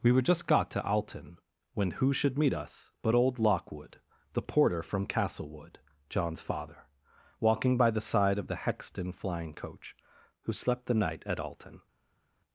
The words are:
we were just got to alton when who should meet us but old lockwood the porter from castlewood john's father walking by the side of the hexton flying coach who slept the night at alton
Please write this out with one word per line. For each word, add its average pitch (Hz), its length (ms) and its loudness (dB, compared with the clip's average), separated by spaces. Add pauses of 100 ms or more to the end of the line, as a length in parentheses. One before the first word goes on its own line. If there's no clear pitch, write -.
we 120 80 8
were 127 120 6
just 170 240 2
got 127 240 4
to 104 120 -2
alton 87 540 -4 (380)
when 98 160 0
who 131 200 2
should 135 240 0
meet 135 200 2
us - 340 -10 (140)
but 110 120 2
old 123 240 2
lockwood 95 640 0 (320)
the - 100 0
porter 101 400 2
from 98 240 -2
castlewood 76 720 -6 (300)
john's 85 320 -2
father 78 480 -8 (520)
walking 117 380 2
by 117 120 4
the 110 120 -2
side 101 360 2
of 101 80 -4
the - 120 -4
hexton - 540 -6
flying 85 440 -6
coach - 400 -12 (460)
who 110 120 -4
slept - 320 -2
the 123 80 0
night 87 320 0
at 90 140 -2
alton - 420 -10 (720)